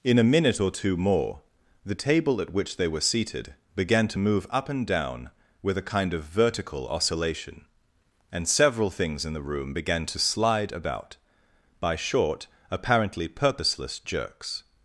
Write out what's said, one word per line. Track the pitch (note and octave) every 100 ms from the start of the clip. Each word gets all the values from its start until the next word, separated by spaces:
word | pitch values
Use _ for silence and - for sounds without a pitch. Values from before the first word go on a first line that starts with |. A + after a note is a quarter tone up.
In | C3 A#2+
a |
minute | A2+ D#3 D3 -
or | F#2+
two | - G2+ F2
more, | F#2+ F#2 A1+ - _ _ _ _
the | -
table | G#2 C#3 E3 D#3 A#2
at | E2
which | F#2 F#2 -
they | F2
were | D#2
seated, | - A#2 G#2+ C2 A1+ - _ -
began | F2+ A2+ G#2+
to | G2
move | G2+ G#2 -
up | B2+ C#3
and | C#3 G#2
down | F2 C2+ B1 B1 _ _ _
with | G2 F#2+
a | -
kind | G2+ F#2+
of | E2
vertical | D#2 F#2 A#2 G#2+ - C#2+ B1+
oscillation, | E2 - E2 E2 D#2+ - - _ _ _ _ _ _ _
and | F2+ E2+
several | - D3 A2+ G2+
things | - F2 D2
in | D#2
the | D#2 C#2+
room | C#2+ C#2
began | D2 D#2 E2+ D#2+
to | D#2+
slide | - - A2+ A2 G#2
about, | E2+ D#2+ A1 - - _ _ _ _ _ _
by | F2 D#2+
short, | - C3 D#2+ C#2+ - _ _
apparently | F#2+ - A#2+ G#2 - E2
purposeless | - C#3+ - - - C2 -
jerks. | - E2 G#1+ _ - - _ _